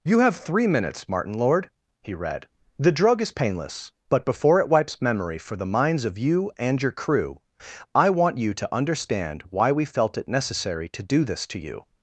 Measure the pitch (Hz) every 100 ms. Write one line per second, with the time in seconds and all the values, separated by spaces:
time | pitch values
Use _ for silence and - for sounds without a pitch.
0 | 156 226 247 170 - 185 233 139 85 -
1 | - 92 - 110 123 170 185 _ _ _
2 | - 87 85 71 - _ _ - 151 156
3 | 208 240 226 - 120 90 71 - - _
4 | _ 135 - 120 147 185 143 156 151 -
5 | 127 110 87 80 - 98 95 110 147 165
6 | 117 95 135 175 196 - 120 131 131 -
7 | - 139 76 69 _ _ - - - 131
8 | 185 175 175 131 110 98 101 113 143 156
9 | - 104 80 76 - 92 117 147 151 -
10 | 110 - - 127 - - 98 82 85 -
11 | 98 143 135 87 - 92 73 50 - _